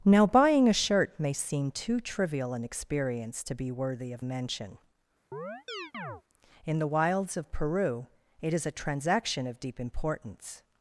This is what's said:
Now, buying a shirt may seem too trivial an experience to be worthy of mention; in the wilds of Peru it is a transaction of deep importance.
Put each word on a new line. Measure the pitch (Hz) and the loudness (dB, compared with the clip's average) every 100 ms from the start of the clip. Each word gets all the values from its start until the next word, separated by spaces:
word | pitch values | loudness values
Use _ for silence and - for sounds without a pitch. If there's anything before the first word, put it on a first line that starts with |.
Now, | 196 202 | 8 8
buying | 208 254 302 294 247 | 8 8 8 8 6
a | |
shirt | 202 - 202 151 - | 4 2 2 2 0
may | 147 | -4
seem | 143 - 147 139 | -2 -4 -2 -2
too | - - 240 | -4 -4 -4
trivial | - - 180 147 123 | -4 -2 -2 -2 -4
an | 123 | -4
experience | 120 - - 147 135 120 113 - | -6 -8 -4 -2 0 -2 -6 -10
to | - | -8
be | 127 131 | -6 -6
worthy | 123 131 123 123 | -4 -4 -4 -8
of | 120 | -8
mention; | 127 127 123 - 101 - _ _ _ _ _ 415 494 - 466 427 330 220 156 101 _ _ _ - | -6 -6 -6 -6 -10 -14 _ _ _ _ _ -12 -10 -12 -10 -10 -10 -10 -10 -12 _ _ _ -14
in | - 156 | -4 -2
the | 151 | 0
wilds | 156 165 190 190 180 | 0 2 0 -2 -6
of | 151 | -6
Peru | - 151 180 180 120 131 _ _ _ | -2 0 0 0 -2 -10 _ _ _
it | 160 | -2
is | 170 156 | -2 -2
a | |
transaction | - - 143 151 208 - - 127 | -4 -4 -2 2 0 0 -4 -4
of | 117 | -6
deep | 131 - | -10 -6
importance. | 120 - 156 156 113 87 - - _ _ | -4 -2 -2 -4 -8 -14 -16 -16 _ _